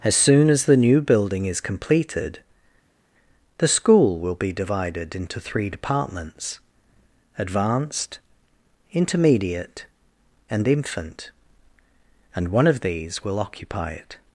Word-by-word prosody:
As - - +3
soon 145 +2 +7
as 140 -2 +4
the 145 -3 +7
new 125 +3 +6
building 100 -9 +1
is 90 -2 -3
completed, 155 - -2 1.2
the - - +2
school 205 - +5
will 90 +2 -4
be 95 +2 -4
divided 90 -3 -5
into 90 -2 -8
three 105 -2 -4
departments, 95 - -6 0.8
advanced, 105 +9 -3 0.7
intermediate 145 - 0 0.6
and 110 +2 -2
infant, 135 - -3 1.0
and 90 -1 -4
one 125 - +4
of 140 -8 +2
these 85 0 -5
will 100 0 -4
occupy 100 0 -8
it. - - -15
105 Hz, 115 wpm, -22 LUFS, 90-140 Hz, 1.2 s, soon